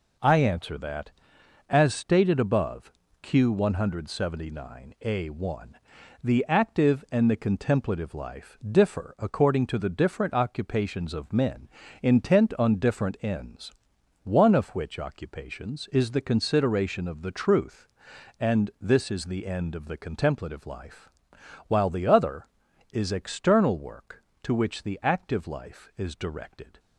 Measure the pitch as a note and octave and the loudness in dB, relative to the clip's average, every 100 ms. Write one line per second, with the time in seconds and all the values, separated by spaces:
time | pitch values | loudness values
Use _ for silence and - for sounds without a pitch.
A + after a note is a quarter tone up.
0 | _ _ C3 D#3+ B2+ E2+ - D2 D2+ D2 | _ _ 2 4 4 0 -6 -10 -8 -8
1 | - _ _ _ _ _ _ C#3 D3+ - | -12 _ _ _ _ _ _ 4 4 0
2 | - F3 F#3+ D3 G#2 A2 C#2+ - - _ | 2 4 4 2 2 0 0 -6 -18 _
3 | _ _ - C3+ B2 G2+ G#2 F#2+ G#2+ E2+ | _ _ 2 4 4 2 0 2 -2 -2
4 | D#2 - F2+ E2 D#2+ D#2 B1 A#1+ C#2+ - | -8 -4 -4 -4 -10 -10 -12 -16 -20 -10
5 | A2+ G2+ D#2+ D2+ F#2 C#2 B1+ - _ - | -6 -4 -6 -6 -6 -6 -12 -20 _ -20
6 | - - A#2+ A#2+ C3 E3+ A3+ - D3 C#3 | -20 -8 0 0 4 2 2 2 2 2
7 | - A#2+ A#2 G#2+ G#2 G2 - - - F2+ | -2 2 2 2 0 -2 0 0 0 -4
8 | D#2+ D2 C2 C2 - _ G#2 C#3 G3+ - | -6 -8 -10 -12 -20 _ 2 4 4 0
9 | - - G#2 - C#3+ C3+ B2 A#2 F#2+ F2 | -12 -8 -8 2 2 4 0 -2 -2 0
10 | F3+ - G3 A#2+ B2 - G#2 A2 G#2 F#2 | 0 0 -2 0 -2 -4 -4 -2 -2 -4
11 | E2+ D#2+ D2+ G#2+ B2+ C2 - - - - | -6 -8 -2 0 0 -4 -18 -20 -20 -4
12 | C3 B2 - G3 A3 - A#2 G2+ G2 - | 4 4 6 4 4 2 0 2 0 0
13 | F#2+ - G#2+ E2+ A#1+ - - _ _ _ | -6 -4 -6 -6 -10 -18 -20 _ _ _
14 | _ _ F#2+ A#2 A3 F3 - F#2+ D2+ - | _ _ 0 4 6 6 2 -6 -8 -8
15 | C#2 - - - C2+ - - C3+ - C3+ | -10 -12 -14 -14 -14 -12 -10 -10 -2 0
16 | A#2+ C3 - A#2 - D3+ C3+ G#2 F#2+ - | 0 -4 0 0 2 0 2 0 -2 -4
17 | F2 D#2 F#2 - - G3 - - _ _ | -8 -6 -10 -4 2 2 2 -16 _ _
18 | - - - _ A2+ A2+ G2+ _ F#2+ C3 | -20 -20 -20 _ 0 2 0 _ 2 2
19 | - F#2+ E2+ F#2 F#2+ F2+ E2+ E2 D#2 D#2 | 2 -8 -6 -8 -6 -4 -4 -6 -10 -10
20 | - - D3 C#3 D#2+ D2+ - B1+ C2+ - | -10 -2 0 0 -6 -10 -14 -14 -16 -20
21 | _ _ _ _ - - - G#2+ F#2+ F2 | _ _ _ _ -20 -20 0 2 2 0
22 | F#2+ G#3 G2+ C#2 - _ _ _ _ A#2+ | 4 4 4 -8 -18 _ _ _ _ -4
23 | F#2+ F#2+ - - - A3 E3+ E2 C#2 A1+ | -2 -4 -6 -2 4 4 4 0 -8 -16
24 | _ - _ _ - A#2 A2 - G#2 F#2+ | _ -20 _ _ -2 0 0 -2 -8 -4
25 | C3 F3 - A2+ D#2+ C#2 B1+ - - - | -2 -2 -4 -6 -6 -12 -12 -20 -20 -8
26 | F#2 D#2+ F2+ D2+ - - - _ _ | -8 -6 -10 -10 -14 -18 -20 _ _